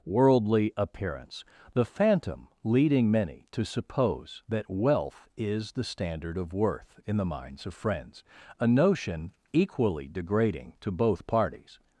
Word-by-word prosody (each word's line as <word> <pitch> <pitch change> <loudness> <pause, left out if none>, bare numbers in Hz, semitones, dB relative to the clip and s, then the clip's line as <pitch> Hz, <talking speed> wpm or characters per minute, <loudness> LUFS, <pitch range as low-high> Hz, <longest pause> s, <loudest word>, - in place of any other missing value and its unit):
Worldly 110 -2 +5
appearance; 100 -1 -5 0.3
the 120 - +3
phantom 200 - +1 0.2
leading 125 0 +4
many 105 - 0
to - - -2
suppose - - -2
that 110 -2 -3
wealth 110 +11 0
is 105 -1 -3
the 130 - -3
standard 85 -3 -6
of 90 -1 -7
worth 100 -1 -2
in 105 0 -1
the 100 - 0
minds 70 -5 -8
of - - -10
friends, - - -5 0.4
a 120 - +1
notion 120 - +3 0.2
equally 115 - +1
degrading 95 - -1
to - - -4
both 100 -1 0
parties. 115 -3 -1
105 Hz, 135 wpm, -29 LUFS, 90-120 Hz, 0.4 s, Worldly